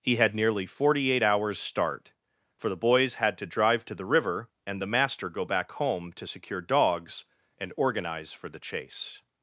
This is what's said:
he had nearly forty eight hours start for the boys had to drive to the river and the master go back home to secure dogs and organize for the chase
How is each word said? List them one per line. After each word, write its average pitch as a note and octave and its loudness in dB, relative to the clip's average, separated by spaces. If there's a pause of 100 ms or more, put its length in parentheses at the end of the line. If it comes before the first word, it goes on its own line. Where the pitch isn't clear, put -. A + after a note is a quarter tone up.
he B2 2
had A2 4
nearly G#2+ 2
forty C#3 2
eight B2+ 2
hours G#2 2
start - -4 (440)
for A2 -2
the F#2 -4
boys B2 4
had G#2+ 0
to G#2 -6
drive A2+ 2
to G2+ -8
the F#2 -8
river A2+ 0 (160)
and G2 -4
the F#2+ -2
master A#2+ 0
go F#2 -4
back F2+ -2
home F#2 -2
to - -12
secure F#2 -8
dogs F2+ 0 (340)
and F#2 -8
organize E2+ -2
for - -12
the D#2 -14
chase - -10 (200)